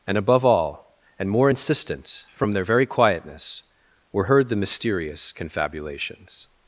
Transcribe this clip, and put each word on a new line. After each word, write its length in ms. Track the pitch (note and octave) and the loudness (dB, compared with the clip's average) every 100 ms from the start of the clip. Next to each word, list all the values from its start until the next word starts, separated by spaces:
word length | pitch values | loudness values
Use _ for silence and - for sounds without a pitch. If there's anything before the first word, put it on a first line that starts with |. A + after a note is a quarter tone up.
And 120 | - G#2 | 0 0
above 280 | G2+ B2+ | 4 4
all, 520 | B2 G2+ D2+ - _ _ _ _ | 6 4 2 -6 _ _ _ _
and 120 | F#2+ | 0
more 200 | A2 C#3 | 2 4
insistent 800 | C3 - D3+ - C#2+ - - - | 2 0 -2 -2 -10 -10 -14 -14
from 160 | - G#2 | -4 0
their 140 | G2+ | 0
very 200 | F#2 A#2+ | 2 2
quietness, 800 | C3 - A2+ E2+ D2+ D2 - - _ _ _ _ _ | 2 4 4 2 -6 -12 -10 -10 _ _ _ _ _
were 140 | G2+ | -4
heard 240 | G2 C#3 B2+ | 4 4 4
the 60 | |
mysterious 760 | G#2+ G2 - A#2 F#2+ D#2 D2 - | -2 -2 -2 -2 -4 -6 -6 -8
confabulations. 1200 | - D#2 E2+ D2+ D2+ D2+ C#2+ - - F#2 - - _ | -8 -8 -4 -4 -6 -10 -8 -10 -12 -18 -18 -18 _